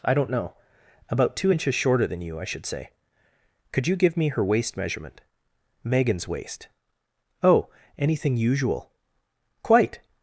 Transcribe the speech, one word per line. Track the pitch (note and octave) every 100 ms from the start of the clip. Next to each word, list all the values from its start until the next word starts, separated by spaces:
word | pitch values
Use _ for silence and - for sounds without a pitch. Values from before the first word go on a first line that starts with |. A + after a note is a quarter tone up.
"I | A#2
don't | C#3 A#2
know; | A#2+ F2 _ _ _ _ _ _
about | B2 A#2+
two | - F#3+
inches | E3 C#3
shorter | B2+ C3+ B2+ G#2
than | F2
you, | E2+ D#2+
I |
should | F2+ D#2+
say." | - C#2 B1+ _ _ _ _ _ _ _ _
"Could | - C3
you | F#3
give | F3 E3
me | D3+
her | B2+
waist | G2 A2 - -
measurement?" | F#2 - D#2 - _ _ _ _ _ _
Megan's | A#2+ B2+ B2 F2+ -
waist! | D#2 - - - _ _ _ _ _ _ _
"Oh! | F3+ D#3 - _ _ -
anything | D3 D#3+ C#3+ A#2+
usual!" | A2+ C3+ B2+ B1+ - _ _ _ _ _ _ _
"Quite!" | - A#3 - - _ _